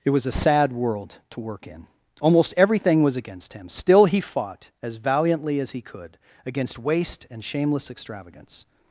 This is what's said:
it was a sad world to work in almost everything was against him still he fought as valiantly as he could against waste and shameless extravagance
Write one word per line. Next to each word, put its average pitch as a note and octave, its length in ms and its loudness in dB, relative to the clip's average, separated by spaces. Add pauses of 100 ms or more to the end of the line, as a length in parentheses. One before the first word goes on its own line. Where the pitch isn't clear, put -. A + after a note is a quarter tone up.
it - 60 0
was C#3 160 0
a C3 60 -2
sad D3 420 2
world A2+ 440 -6 (120)
to - 100 -14
work A2 280 -12
in D#2+ 200 -20 (340)
almost E3 360 4
everything F#3 460 4
was C#3 120 2
against G#2 380 -12
him F#2+ 160 -16
still G3 360 6
he F#3+ 160 0
fought - 500 -8 (100)
as A#2 160 -8
valiantly D3 640 -2
as C3 120 -6
he B2+ 100 -10
could F2 360 -18 (280)
against B2+ 340 -6
waste D#3+ 500 -4
and A2 140 -14
shameless D3 460 -4
extravagance F2+ 760 -16 (240)